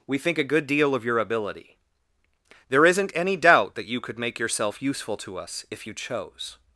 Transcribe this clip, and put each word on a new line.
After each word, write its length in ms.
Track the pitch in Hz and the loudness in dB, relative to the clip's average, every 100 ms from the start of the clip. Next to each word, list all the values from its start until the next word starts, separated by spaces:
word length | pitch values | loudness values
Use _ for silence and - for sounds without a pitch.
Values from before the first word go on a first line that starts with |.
| - | -2
We 100 | 139 | -2
think 200 | 170 156 | 0 -2
a 60 | |
good 240 | 135 151 139 | 2 0 2
deal 260 | 143 147 | 2 2
of 120 | 131 | 2
your 140 | 117 117 | 0 0
ability. 580 | 101 113 101 82 - _ _ _ _ _ _ _ _ - _ | 0 -2 -2 -8 -16 _ _ _ _ _ _ _ _ -20 _
There 160 | 131 | 6
isn't 260 | 165 180 196 | 6 6 0
any 220 | 160 185 185 | -2 -2 4
doubt 380 | 165 151 98 | 6 6 4
that 100 | - | -6
you 140 | 98 120 | -6 -6
could 180 | - 113 | -6 -6
make 220 | 120 117 | -6 -4
yourself 420 | 113 - 107 - | -4 0 -2 -2
useful 360 | 135 139 - 104 | -4 -4 -6 -8
to 200 | - 90 | -8 -10
us 280 | 87 - - | -10 -14 -12
if 160 | 110 | -14
you 80 | 110 | -12
chose." 680 | - - 117 82 - - - _ | -12 -8 -8 -8 -12 -14 -14 _